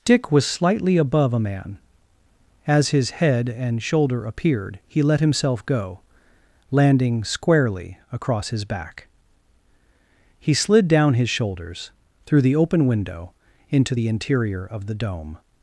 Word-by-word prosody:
Dick 240 -8 +3
was 145 -3 +5
slightly 185 0 +1
above 145 -4 +2
a 120 - 0
man. 100 -2 -7 0.9
As 150 -2 +3
his 140 -6 +1
head 125 -8 0
and 120 -1 -5
shoulder 130 -6 0
appeared, 110 - -3
he 155 - -1
let 150 +1 +2
himself 140 -7 0
go, 100 -10 -4 0.7
landing 130 -5 +3
squarely 100 - 0
across 120 -2 -4
his 110 -4 -6
back. 100 -7 -10 1.3
He 155 - 0
slid 205 - +4
down 150 -3 +4
his 120 -1 0
shoulders 90 -7 -5 0.3
through 150 -2 +4
the 130 +1 +3
open 160 -2 +2
window 90 -7 -4 0.4
into 135 -2 +1
the 115 -2 -1
interior 110 -5 -2
of 105 -1 -11
the 110 - -6
dome. 85 -7 -8
125 Hz, 140 wpm, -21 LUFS, 105-150 Hz, 1.3 s, was